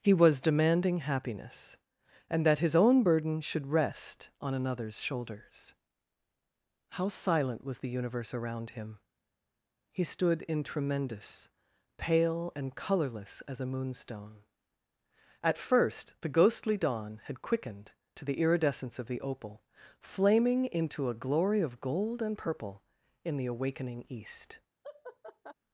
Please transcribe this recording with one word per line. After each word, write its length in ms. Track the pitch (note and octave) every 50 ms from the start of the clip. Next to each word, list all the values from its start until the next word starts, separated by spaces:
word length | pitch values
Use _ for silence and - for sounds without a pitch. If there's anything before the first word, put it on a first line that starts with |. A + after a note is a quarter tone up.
| _
He 100 | G#3 G3
was 260 | E3 E3+ E3 D3 C3
demanding 580 | - D#3+ D3+ D3 D#3 D#3+ E3+ F3 F3+ F#3 F3
happiness, 800 | F3 C3 C#3+ C#3+ C3 - B2 G#2+ - - - - - - - - _ _ _ _ _ _ _ _ - _
and 160 | _ - E3 D#3
that 140 | D#3 D3+
his 160 | C#3 E3 D#3+ C#3
own 300 | E3 G3+ A#3+ C4 C4
burden 400 | A3 F3+ D#3+ D#3+ D3+ D#3+ D#3 D#3
should 260 | D3+ - - D#3 C#3
rest 640 | C#3 D3 D#3+ C#3+ A2 - - - - - _ - - _ _
on 140 | C#3+ C#3 C3+
another's 460 | C3 B2+ C3 B2+ A#2 A2+ A2 G#2+ -
shoulders. 760 | - - C#3+ B2 A#2+ A#2 G#2+ G2+ - _ - - - - _ _ _ _ _ _ _ _ _ _ _ _ _ _ _ _ _ _ _ _ _ _ _ _
How 180 | - - F3+
silent 580 | G3+ - - - G3 E3+ D#3 C3+ C3 A#2 - -
was 140 | C3+ B2 -
the 100 | - B2+
universe 460 | A#2+ B2+ B2 A#2+ A#2+ A#2+ A2+ - -
around 360 | A#2+ A#2 A#2 A#2 A#2 A#2 A2
him! 280 | - A#2 G#2+ A2 G#2+ - _ _ _ _ _ _ _ _ _ _ _ _ _ _ _ _ _ _
He 120 | _ - F3
stood 400 | - - - F#3 F3 E3 D#3+ -
in 200 | - D#3+ D3+ C#3+
tremendous, 840 | - - D#3 C#3+ C#3 C#3+ C#3 C#3 B2+ A2+ G#2 - - - - - _ _ _ _ _ _ _ _ _ _
Pale 560 | - - E3 E3 E3 E3 E3 E3 E3+ E3+ F3 -
and 200 | C#3+ C3+ C3 -
colorless 680 | - - - G3 F#3 D3+ C3 A#2 G#2+ G2 - - - -
as 120 | - C3 A2+
a 60 | C3
moonstone 800 | B2+ C3 C3 C3 C3 B2 - - - A#2 G#2 G#2 G#2+ A2 G#2 G#2 _ _ _ _ _ _ _ _ _ _ _ _ _ _ _ _ _ _ _ -
at 140 | E3 -
first 560 | - - - B3+ B3 D#3+ A2 - - - - _ _
the 80 | - D#3
ghostly 480 | C3+ E3 F3 A3+ A3 - - A3 G#3+
dawn 440 | G3 - C#3 B2 A2 G#2+ G#2+ G#2+ A2 -
had 160 | - C3 -
quickened 500 | - - - - - A#2+ G2+ G2+ G2 - _ _ _ _ _
to 100 | - C#3
the 160 | C3+ C#3 -
iridescence 600 | E3 D#3+ E3+ E3 D#3+ C#3+ C3 - C3 A#2+ - -
of 80 | A#2
the 120 | A2+ B2+ -
opal, 420 | - C#3 C3+ - - G#2 G#2 - _ _ _ _ - - _ _
flaming 680 | - - - - F#3+ G3+ G#3+ A#3 A#3+ B3 B3 B3+ B3+
into 440 | - - E3+ E3 D3+ - - C#3 B2
a 60 | A#2
glory 440 | A2+ - C3 C#3+ D#3 F3+ G3+ G#3+ G#3+
of 220 | F3 C3 A#2+ A#2
gold 400 | - C3+ C#3 F3+ G#3 A3+ A#3+ A#3
and 180 | A3+ G#3+ G#3+
purple 460 | - - E3 D#3 - A#2 G2+ G2 G2+ _ _ _ _ _ _ _ _
in 140 | _ F3 D3
the 100 | C#3 B2+
awakening 580 | B2 A#2+ A#2 C3 C3+ C3+ - C3+ B2 A#2+ A#2+ - _
east. 500 | C3 A2+ G2+ - - - - _ - - _ _ _ _ _ C#5+ D5 - _ B4 A#4+ _ _ - _ _ _ C#4 D4+ _ _ _